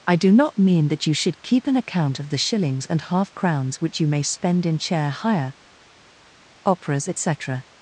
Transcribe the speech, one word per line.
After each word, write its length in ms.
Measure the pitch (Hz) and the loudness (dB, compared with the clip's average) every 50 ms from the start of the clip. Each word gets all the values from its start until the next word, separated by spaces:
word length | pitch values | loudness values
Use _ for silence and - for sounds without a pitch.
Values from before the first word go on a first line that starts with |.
| _ | _
I 80 | - 180 | 2 2
do 160 | 165 - 190 | 4 6 6
not 260 | 196 240 294 311 - | 6 6 6 4 2
mean 300 | - 190 190 180 165 151 | 2 4 4 4 4 4
that 180 | 147 156 156 - | 2 0 -2 0
you 80 | 160 151 | -2 -2
should 280 | - - 185 160 _ - | 0 0 -2 -4 _ -2
keep 240 | - 247 254 - | 0 0 0 2
an 80 | 294 262 | 2 0
account 440 | 262 - - - 180 156 139 131 - | 0 -2 -2 -2 -2 0 0 -2 -4
of 100 | 143 143 | -6 -6
the 80 | 143 | -4
shillings 500 | 131 - - 233 214 185 139 131 131 135 | -4 -4 -2 -2 -2 -2 -2 -2 -4 -4
and 140 | - 170 156 | -4 -4 -4
half 320 | - - 175 185 196 - _ | -2 -2 -2 -2 -2 -2 _
crowns 440 | - - 180 160 139 131 131 131 - | -2 -2 0 0 0 -2 -4 -4 -4
which 200 | 165 160 - - | -6 -6 -2 0
you 80 | 165 | 0
may 160 | 147 147 147 143 | 0 0 0 -2
spend 420 | - - - - 175 175 180 170 | -4 -6 -4 -2 0 0 0 0
in 140 | 170 160 147 | 0 -2 -2
chair 320 | - - 180 160 147 143 | -2 -4 -2 -2 -2 -4
hire, 420 | 139 - - 226 220 165 135 131 - _ _ _ _ _ _ _ _ _ _ _ _ _ _ - _ _ _ _ _ _ _ | -4 -4 -2 -2 -2 -2 -2 -6 -8 _ _ _ _ _ _ _ _ _ _ _ _ _ _ -20 _ _ _ _ _ _ _
operas, 420 | 202 185 - - - 143 139 - 180 | -2 -2 0 -2 -2 -2 -2 -2 -4
et 120 | 170 - | -8 -4
cetera. 480 | - 180 151 - - - 131 131 - _ _ _ | -2 -2 -2 -2 -4 -8 -8 -8 -10 _ _ _